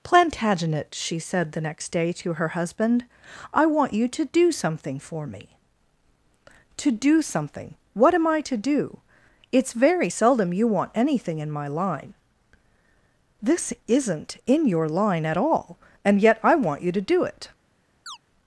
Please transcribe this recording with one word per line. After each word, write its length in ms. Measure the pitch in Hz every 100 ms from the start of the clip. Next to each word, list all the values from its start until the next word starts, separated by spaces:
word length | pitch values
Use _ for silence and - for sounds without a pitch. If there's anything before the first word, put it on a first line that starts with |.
"Plantagenet," 920 | - 349 339 - 220 180 165 151 -
she 240 | - - 165
said 320 | - 185 160
the 100 | 165
next 280 | 156 - -
day 220 | 175 170
to 220 | 175 180
her 140 | 160 160
husband, 580 | 175 170 - 226 240 240 _ - - -
"I 140 | - 311
want 260 | 302 262
you 140 | 208 240
to 180 | -
do 260 | 302 339 349
something 460 | 294 165 160 151 135
for 300 | - 160 147
me." 200 | 98 - _ _ _ _ _ _ _ _ _ - - _ -
"To 120 | 302
do 320 | 220 277 320
something! 540 | - 175 147 - - - _
What 220 | 190 285
am 100 | 349
I 160 | 320 311
to 160 | - 240
do? 460 | 254 285 147 - _ _ _ _ _
It's 220 | 262 254
very 360 | 226 269 359 196
seldom 460 | - 226 262 180
you 140 | 180 233
want 240 | 190 135
anything 460 | - 277 262 - 156
in 100 | 151
my 160 | 147 143
line." 480 | 151 190 143 - - _ _ _ _ _ _ _ _ _ _ _ _
"This 320 | 208 339 - - -
isn't 500 | 254 247 156 - - -
in 220 | 294 285
your 200 | 165 160
line 380 | 160 214 170 156
at 120 | 160
all, 420 | 277 311 - - _ _ 196
and 140 | 202
yet 200 | 220 220
I 100 | 226
want 300 | 320 180 143
you 80 | 175
to 100 | 180
do 220 | 190 349
it." 260 | - - - _ _ _ _ _ - - _ _